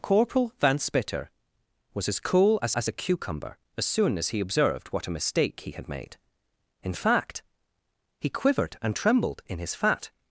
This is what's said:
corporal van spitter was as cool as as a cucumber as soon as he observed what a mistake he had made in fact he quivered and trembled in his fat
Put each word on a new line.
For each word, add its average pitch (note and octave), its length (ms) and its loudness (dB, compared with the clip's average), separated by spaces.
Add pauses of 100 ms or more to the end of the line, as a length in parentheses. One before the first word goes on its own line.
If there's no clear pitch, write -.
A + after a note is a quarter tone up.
corporal A#3 580 2
van C#3 200 4
spitter - 500 -2 (640)
was G2+ 160 -2
as G2 100 -4
cool G3+ 420 4
as A2+ 140 -2
as A#2+ 120 0
a G#2+ 60 -2
cucumber - 680 -4 (200)
as A2 80 -2
soon D#3+ 320 2
as D#2+ 120 -2
he G#2 120 -2
observed F#2+ 480 0
what F#2 180 -4
a F2 80 -2
mistake - 460 -2
he - 100 -10
had - 160 -12
made C#2 300 -10 (680)
in F#2 80 -2
fact - 520 -2 (760)
he D3 80 -4
quivered F#3 540 0
and A2 120 0
trembled G3 520 0
in F2 120 -6
his E2+ 160 -6
fat - 380 -2 (200)